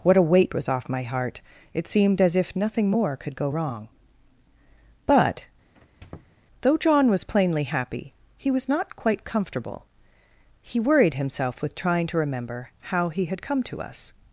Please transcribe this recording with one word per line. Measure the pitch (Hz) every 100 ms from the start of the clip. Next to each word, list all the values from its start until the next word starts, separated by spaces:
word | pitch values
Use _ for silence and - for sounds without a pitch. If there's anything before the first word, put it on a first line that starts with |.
What | 175 185
a |
weight | 160 180 -
was | 127 135
off | 131 -
my | 131
heart! | 123 127 123 - - - _
It | - 165
seemed | 214 202 190
as | 185
if | 180 175
nothing | 180 214 - 202
more | 196 185
could | 135 -
go | 135 143
wrong. | 151 156 113 110 _ _ _ _ _ _ _ _ _ _ _ -
But, | 277 123 - - _ _ _ _ _ - - _ _ _ _
though | 247 311
John | 330 285 262
was | 190
plainly | - 208 185 156
happy, | 135 151 123 - 143 _ _ _
he | 269
was | 262 -
not | 302 -
quite | - 226 208
comfortable: | - 220 190 127 104 - _ _ _ _ _ _ _ _
he | - 240
worried | 226 302 180
himself | 131 139 - 131 -
with | 151
trying | - 180 175
to | 170 165
remember | 147 127 120 120 120 _
how | - 180 175
he | 165
had | 165 185
come | - 277
to | 240 -
us. | - - - - -